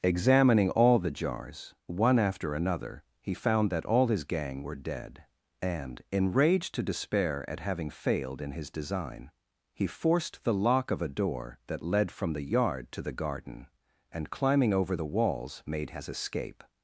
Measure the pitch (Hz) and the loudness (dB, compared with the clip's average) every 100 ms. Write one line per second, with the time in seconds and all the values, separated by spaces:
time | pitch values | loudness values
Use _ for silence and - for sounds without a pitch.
0 | 92 87 107 135 135 110 95 - 120 120 | 2 4 6 6 8 6 4 6 6 6
1 | 87 71 78 58 58 78 - _ - 90 | 2 -2 -4 -4 -8 -14 -18 _ -8 0
2 | 117 123 101 - 80 76 90 85 57 62 | 4 4 2 0 -4 0 0 -2 -6 -10
3 | _ _ - 92 117 110 107 85 - 120 | _ _ -6 -2 2 2 2 0 2 2
4 | 123 101 71 85 71 69 71 71 69 67 | 2 0 0 -4 -2 -6 -8 -6 -6 -6
5 | 55 62 - _ _ _ 92 85 67 60 | -8 -16 -20 _ _ _ -2 -2 -6 -10
6 | - 98 95 107 151 185 - - 95 90 | -4 0 2 4 4 2 0 -4 -2 -4
7 | - 104 85 71 - 76 98 87 78 - | -2 0 0 -2 -6 -6 -4 -2 -4 -4
8 | 135 98 65 67 71 73 73 78 73 95 | -2 0 -2 -6 -6 -6 -6 -8 -4 -4
9 | 73 57 64 _ _ _ _ _ 95 - | -4 -10 -16 _ _ _ _ _ -4 0
10 | 165 170 - - - 98 110 127 127 85 | 2 2 0 -6 -2 2 2 2 0 -2
11 | 78 69 95 64 60 - - 78 82 101 | -2 -2 -2 -2 -8 -14 -8 -6 0 2
12 | 95 - 90 76 71 120 113 67 60 - | 2 0 -2 -2 0 0 0 -2 -8 -8
13 | 76 64 76 69 - 60 58 _ _ _ | -8 -4 -4 -4 -8 -14 -14 _ _ _
14 | _ 85 76 - 135 143 120 98 90 85 | _ -6 -6 0 2 4 4 4 2 -2
15 | 78 95 113 64 65 - - 78 73 78 | -2 0 0 0 -6 -10 -6 -4 -4 -6
16 | 76 71 - 85 55 - - _ | -8 -8 -6 -6 -6 -10 -20 _